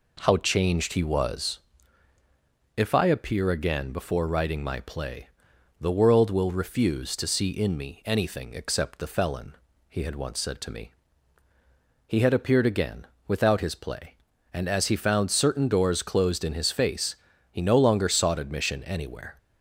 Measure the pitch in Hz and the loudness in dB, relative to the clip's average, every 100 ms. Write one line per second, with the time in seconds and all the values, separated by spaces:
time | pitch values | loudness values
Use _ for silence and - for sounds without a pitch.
0 | _ - - 92 - 101 92 85 - 95 | _ -2 2 2 2 2 2 2 0 -2
1 | 80 73 62 58 - - _ _ _ _ | 0 0 0 -4 -8 -8 _ _ _ _
2 | _ _ _ _ _ _ _ - 107 139 | _ _ _ _ _ _ _ -2 2 4
3 | 180 143 - 104 95 85 82 73 67 67 | 4 2 0 0 2 2 0 0 -4 -8
4 | - 87 82 80 80 78 69 64 - - | -2 -2 0 0 0 -2 -4 -6 -8 -8
5 | 71 60 - _ _ _ _ _ 85 90 | -8 -10 -16 _ _ _ _ _ -2 4
6 | 113 113 107 95 92 90 - - 104 69 | 6 6 6 2 0 -2 -4 0 0 0
7 | - - - - 95 - 104 78 69 - | -6 -6 -4 -2 -2 0 -2 -2 -6 -10
8 | - 110 92 - 62 60 - - 71 - | -2 -2 -2 -8 -10 -10 -4 -2 -4 -6
9 | - - 87 65 73 - _ _ _ 95 | -6 -2 -2 -4 -12 -20 _ _ _ -6
10 | 78 69 65 - - 65 - 57 - _ | -6 -6 -8 -6 -8 -8 -10 -12 -14 _
11 | _ _ _ _ _ _ _ _ _ _ | _ _ _ _ _ _ _ _ _ _
12 | _ 110 123 123 - 127 120 98 67 58 | _ 2 4 2 2 2 4 0 -2 -6
13 | - _ - 98 110 104 82 - - 58 | -18 _ -4 2 4 4 0 -6 -8 -10
14 | - _ _ _ _ 90 90 98 - 104 | -12 _ _ _ _ -6 -2 -2 0 0
15 | 104 107 98 - 143 143 135 98 92 87 | 2 2 2 2 2 2 2 4 2 0
16 | - 98 92 85 80 80 80 - 120 - | 0 2 2 0 -4 -2 -4 0 -2 0
17 | - - _ _ _ - 90 127 127 107 | -6 -8 _ _ _ -4 2 6 6 4
18 | 95 - 85 82 71 71 - 69 - 92 | 2 2 2 0 -4 -4 -4 -6 -6 -6
19 | 67 58 50 - _ _ | -6 -10 -16 -18 _ _